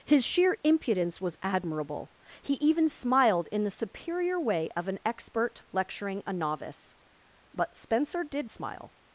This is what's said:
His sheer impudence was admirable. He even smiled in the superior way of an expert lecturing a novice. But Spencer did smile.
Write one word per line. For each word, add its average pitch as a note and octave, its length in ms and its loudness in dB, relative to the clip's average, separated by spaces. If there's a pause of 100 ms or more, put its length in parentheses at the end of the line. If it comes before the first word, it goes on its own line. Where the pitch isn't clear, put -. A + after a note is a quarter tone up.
His C#4 220 6
sheer F4+ 380 4
impudence G#3 580 2
was F3+ 200 -2
admirable. D#3+ 720 -2 (280)
He - 140 -2
even D#4 320 4
smiled B3 640 2
in G#3 120 0
the G#3 80 0
superior F4 680 -4
way F3+ 360 0
of E3+ 120 -4
an F#3+ 180 -4
expert - 680 -4
lecturing F#3+ 540 -4
a G3+ 80 -4
novice. D3+ 640 -6 (580)
But - 220 -2
Spencer D4 480 0
did C#4+ 260 -6
smile. - 460 -8 (180)